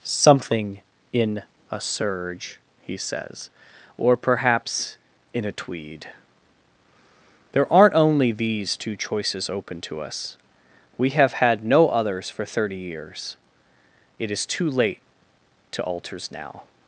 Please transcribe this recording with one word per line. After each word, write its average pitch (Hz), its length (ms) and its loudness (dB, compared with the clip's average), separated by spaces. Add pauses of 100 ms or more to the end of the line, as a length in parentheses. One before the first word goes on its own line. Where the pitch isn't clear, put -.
"Something 110 760 4 (340)
in 107 300 0 (280)
a 104 100 -6
serge," 90 760 -6 (240)
he 98 140 -8
says, - 540 -10 (460)
"or 123 200 4
perhaps 123 800 0 (360)
in 110 120 -2
a 104 80 -4
tweed?" 78 540 -10 (1500)
There 139 200 2
aren't 196 220 8
only 151 360 4
these 110 460 -2
two 110 180 -6
choices 101 540 -4
open 92 340 -6
to 78 180 -8
us. - 360 -10 (600)
We 131 140 2
have 139 240 4
had 113 300 2
no 147 240 6
others 101 400 0
for - 160 -6
thirty 101 320 -2
years. 85 600 -10 (840)
It 110 120 -4
is 101 140 -4
too - 240 -2
late 123 320 0 (720)
to - 100 -6
alters 87 480 -8
now. 76 340 -14 (220)